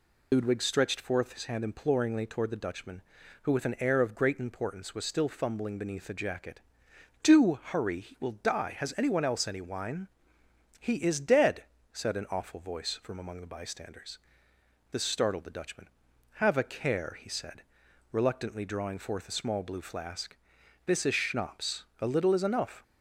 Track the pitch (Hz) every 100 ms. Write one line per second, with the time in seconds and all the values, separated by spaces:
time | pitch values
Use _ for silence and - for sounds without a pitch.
0 | _ _ _ 131 120 120 - - 131 -
1 | - 127 120 - - 113 113 - 151 131
2 | 117 113 110 - 113 110 95 - - 92
3 | _ - - - - 131 123 120 127 135
4 | 117 107 135 135 123 - 110 92 - 110
5 | - - 147 - 127 110 107 101 101 95
6 | - 98 101 90 87 - _ _ _ -
7 | - _ 311 311 214 143 - 175 104 87
8 | 101 - 131 107 220 - 92 - 139 -
9 | 269 180 143 117 - 98 87 95 101 160
10 | 190 _ _ _ _ _ _ - - 220
11 | 170 151 139 262 240 - - _ _ -
12 | 117 101 101 92 - 92 90 85 - -
13 | - 92 90 90 87 82 87 - 85 -
14 | - - _ _ _ _ _ _ _ 120
15 | - - 110 92 82 85 82 - 87 _
16 | _ _ _ - 220 139 123 - 151 101
17 | 80 - - - 85 - _ _ _ _
18 | _ 110 127 - 110 104 98 101 101 95
19 | - 98 - - 120 104 90 95 - 95
20 | 85 98 - - _ _ - _ - 175
21 | 143 - - 127 98 - - - - _
22 | 117 151 185 185 196 240 - - _ _